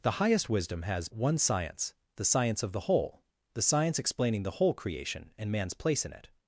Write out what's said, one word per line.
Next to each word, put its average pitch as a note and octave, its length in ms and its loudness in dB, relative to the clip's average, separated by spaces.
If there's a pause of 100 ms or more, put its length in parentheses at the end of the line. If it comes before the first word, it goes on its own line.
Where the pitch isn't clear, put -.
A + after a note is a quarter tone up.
The A2+ 140 2
highest A3 320 4
wisdom F2+ 320 0
has F2+ 300 -2
one C3 260 2
science, - 560 -2 (220)
the G#2+ 80 -6
science A#2 400 2
of G2 80 -4
the G2 160 -4
whole, C3 340 0 (300)
the A2+ 100 -4
science D#3 380 2
explaining A#2 440 0
the F#2+ 120 -4
whole F#3 180 4
creation E2 640 -8
and G#2 140 -4
man's G2 220 -2
place - 320 -2
in D2+ 80 -10
it. - 160 -20 (180)